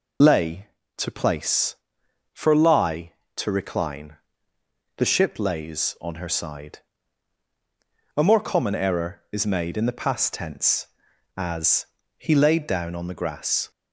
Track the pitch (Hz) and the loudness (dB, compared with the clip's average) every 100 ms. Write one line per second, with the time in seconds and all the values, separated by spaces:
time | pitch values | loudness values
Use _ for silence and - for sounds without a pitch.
0 | _ _ 151 120 82 85 - _ _ - | _ _ 6 6 2 -6 -14 _ _ -8
1 | - - 117 80 - - - - _ _ | -8 -2 0 0 -2 -2 -2 -8 _ _
2 | _ _ _ - 156 151 165 143 87 80 | _ _ _ -2 2 4 6 4 2 -2
3 | 87 _ _ - - 98 - 104 80 71 | -8 _ _ -8 -2 -2 -2 -2 -2 -6
4 | 76 78 _ _ _ _ _ _ _ - | -14 -20 _ _ _ _ _ _ _ -2
5 | 123 - 165 - 98 82 80 80 - - | 0 2 0 0 -2 -2 -6 -6 -6 -4
6 | 87 82 87 - 80 73 73 - _ _ | -8 -6 -6 -6 -6 -10 -14 -18 _ _
7 | _ _ _ _ _ _ _ _ _ _ | _ _ _ _ _ _ _ _ _ _
8 | _ - 165 220 214 170 113 98 95 87 | _ 0 4 4 4 0 2 2 2 2
9 | 85 87 _ 104 107 92 85 85 117 120 | -2 -6 _ -4 0 0 0 0 -2 0
10 | 147 123 - - 82 73 - - - _ | -4 -2 -4 -4 -8 -2 -2 -2 -6 _
11 | _ _ _ - 87 82 82 - - _ | _ _ _ -6 -4 -2 -2 -2 -6 _
12 | _ _ - 147 147 165 143 90 85 87 | _ _ 0 4 4 2 0 -4 -2 -6
13 | 87 90 82 76 - - - _ _ | -6 -4 -4 -4 -6 -6 -6 _ _